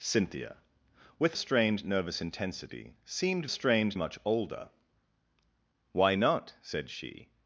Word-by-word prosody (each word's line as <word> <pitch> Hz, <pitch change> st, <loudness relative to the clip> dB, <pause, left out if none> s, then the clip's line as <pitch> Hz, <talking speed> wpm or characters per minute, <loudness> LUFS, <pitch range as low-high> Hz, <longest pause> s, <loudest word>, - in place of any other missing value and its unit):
Cynthia, -, -, -1 dB, 0.6 s
with 165 Hz, +2 st, +3 dB
strained 110 Hz, -8 st, +2 dB
nervous 95 Hz, -3 st, -1 dB
intensity, 85 Hz, -, -7 dB
seemed 185 Hz, -3 st, -1 dB
strained 110 Hz, -7 st, +2 dB
much 95 Hz, -, -4 dB
older. 110 Hz, -3 st, -1 dB, 1.2 s
"Why 95 Hz, +1 st, +5 dB
not?" 95 Hz, -, +2 dB
said -, -, -6 dB
she. -, -, -11 dB
105 Hz, 105 wpm, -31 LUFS, 95-125 Hz, 1.2 s, Why